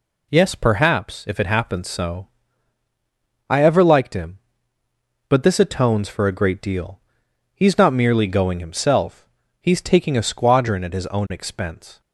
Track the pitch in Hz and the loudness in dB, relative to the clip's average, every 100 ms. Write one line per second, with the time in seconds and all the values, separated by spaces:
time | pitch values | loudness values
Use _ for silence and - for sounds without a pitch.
0 | _ _ _ 147 185 - 117 101 156 135 | _ _ _ 0 0 0 0 2 2 0
1 | - - - 101 98 110 117 92 90 - | -4 -14 -8 -4 -2 -2 -2 -8 -8 -6
2 | 87 87 92 _ _ _ _ _ _ _ | -6 -6 -12 _ _ _ _ _ _ _
3 | _ _ _ _ _ 135 156 165 175 147 | _ _ _ _ _ 2 4 4 4 4
4 | - 98 85 95 _ _ _ _ _ _ | 2 -8 -10 -14 _ _ _ _ _ _
5 | _ _ _ 135 180 185 190 - 123 107 | _ _ _ 2 2 2 0 2 0 0
6 | 101 - 101 95 98 90 101 92 85 98 | -4 -4 -4 0 -2 -2 -6 -8 -8 -16
7 | _ _ _ _ _ _ 196 185 185 127 | _ _ _ _ _ _ 0 4 4 4
8 | 120 117 104 98 92 87 85 - 147 123 | 2 2 0 0 0 -4 -8 -4 0 0
9 | 85 _ _ _ _ _ - 180 - 180 | -2 _ _ _ _ _ -2 -2 2 0
10 | 165 127 - - 120 127 120 95 90 95 | 2 -4 -4 -2 2 2 0 -4 -6 -8
11 | 87 101 101 90 - - 87 82 - - | -6 -6 -6 -8 -12 -10 -10 -10 -20 -20
12 | _ | _